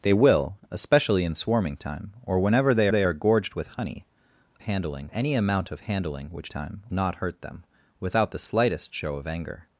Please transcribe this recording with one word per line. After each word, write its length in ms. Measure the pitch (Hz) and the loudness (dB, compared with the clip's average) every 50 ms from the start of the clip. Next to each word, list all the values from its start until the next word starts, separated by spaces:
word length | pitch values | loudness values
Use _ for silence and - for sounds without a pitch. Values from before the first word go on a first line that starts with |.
They 120 | - 101 98 | 4 4 6
will, 440 | 104 127 139 98 76 69 78 98 - - _ | 8 8 6 6 6 2 -2 -8 -14 -14 _
especially 520 | - - - - 143 139 - - 104 92 90 | -6 -6 2 4 4 4 4 4 2 2 2
in 120 | 85 78 | 0 -4
swarming 420 | - - - 113 113 95 76 71 | -4 -2 0 0 0 0 -2 -4
time, 360 | - - 73 73 80 82 98 - - - | -6 -8 -8 -8 -8 -12 -14 -16 -14 -6
or 160 | - 95 90 | -2 0 2
whenever 340 | 92 101 110 131 135 139 123 | 4 4 4 4 4 4 4
they 160 | 110 107 98 | 4 4 4
they 160 | 107 104 98 | 4 4 2
are 100 | 90 80 | 2 0
gorged 420 | 76 78 107 113 110 95 - - | 2 2 4 4 4 2 -2 -8
with 120 | 82 78 | -8 -8
honey, 380 | - - - 82 76 - - - _ _ _ _ _ _ _ _ _ _ _ | -8 -8 -8 -8 -8 -8 -12 -16 _ _ _ _ _ _ _ _ _ _ _
handling 460 | - 113 101 98 85 80 71 69 71 | -6 -4 -2 -2 -2 -4 -6 -6 -10
any 280 | 78 - 113 127 151 147 | -8 -4 -4 -2 0 0
amount 360 | 120 104 98 98 95 92 - | 0 2 2 0 0 -2 -4
of 120 | - - | -8 -10
handling 460 | - - 101 98 85 80 71 69 69 78 | -6 -4 -4 -2 -2 -4 -6 -6 -10 -10
which 220 | 85 80 80 | -10 -12 -12
time 360 | - - 73 73 - - 95 98 - | -8 -8 -8 -8 -8 -10 -14 -10 -6
not 260 | 92 92 95 92 85 | -2 0 0 -2 -2
hurt 240 | - - 90 85 _ | -4 -6 -6 -6 _
them, 240 | - - 71 85 - _ _ _ _ _ _ _ | -14 -14 -14 -14 -18 _ _ _ _ _ _ _
without 340 | 92 92 - 113 107 - | -8 -2 2 0 0 0
the 60 | - | -2
slightest 560 | 82 - - - 110 120 120 85 - - - - | -4 -4 0 2 2 2 2 0 -2 -6 -8 -8
show 220 | - - 76 71 | -6 -6 -4 -6
of 100 | 71 71 | -4 -6
anger. 400 | 80 80 85 80 76 - - - _ _ | -6 -6 -6 -6 -8 -10 -14 -16 _ _